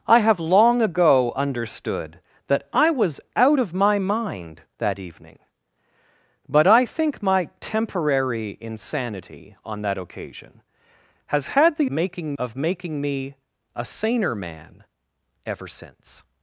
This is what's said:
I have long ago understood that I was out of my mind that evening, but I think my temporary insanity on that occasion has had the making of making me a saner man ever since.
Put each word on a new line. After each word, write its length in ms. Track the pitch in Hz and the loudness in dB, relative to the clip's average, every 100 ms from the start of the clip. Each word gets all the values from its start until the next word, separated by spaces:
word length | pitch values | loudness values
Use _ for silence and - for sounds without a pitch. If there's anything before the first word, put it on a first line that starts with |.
| - | 6
I 120 | 233 | 4
have 200 | 214 180 | 6 2
long 420 | 160 185 233 240 | 4 4 4 4
ago 500 | 220 165 170 135 120 | 0 4 4 4 2
understood 840 | - 143 120 113 - 113 92 80 - _ _ _ | -2 -2 -2 -6 -6 -4 -4 -4 -12 _ _ _
that 200 | 139 - | -2 0
I 160 | 240 320 | 0 2
was 320 | 269 185 143 _ | 2 -2 -2 _
out 240 | - 262 294 | 2 2 2
of 160 | 202 | 0
my 260 | 180 202 202 | 2 2 2
mind 640 | 190 214 214 104 82 80 _ _ | 0 -2 -4 -8 -10 -14 _ _
that 200 | 110 98 | -4 -2
evening, 400 | 92 82 82 - _ _ _ _ _ _ _ _ _ _ - | -8 -14 -20 -20 _ _ _ _ _ _ _ _ _ _ 2
but 180 | 147 160 | 4 6
I 180 | 233 | 6
think 360 | 254 - 311 - | 4 0 0 0
my 280 | 196 190 175 _ | 0 0 0 _
temporary 960 | - 220 220 185 151 135 131 113 110 - | -4 -2 -2 0 2 2 0 -2 -6 -8
insanity 920 | 113 110 - 147 123 101 - 76 80 104 | -10 -10 -6 -6 -4 -8 -12 -18 -18 -16
on 160 | 110 104 | -10 -4
that 160 | 104 95 | -2 -4
occasion 640 | 90 - 78 62 57 - _ _ _ _ _ _ _ | -6 -10 -12 -14 -20 -20 _ _ _ _ _ _ _
has 220 | 147 - | -2 0
had 280 | 269 330 294 | 4 4 2
the 140 | 269 | -2
making 460 | 139 180 - 156 143 | 0 -4 -4 -8 -4
of 180 | 123 | -6
making 460 | 120 156 185 170 151 | -4 -4 -4 -6 -4
me 340 | 143 139 135 139 _ _ _ | -4 -4 -8 -14 _ _ _
a 100 | - | -10
saner 500 | 120 - 220 240 175 | -8 -4 -2 0 -2
man 500 | 110 87 80 82 90 _ _ _ _ _ _ - | -4 -6 -10 -16 -20 _ _ _ _ _ _ -10
ever 200 | 101 92 | -8 -10
since. 560 | - 76 64 - - _ _ | -14 -18 _ -20 -20 _ _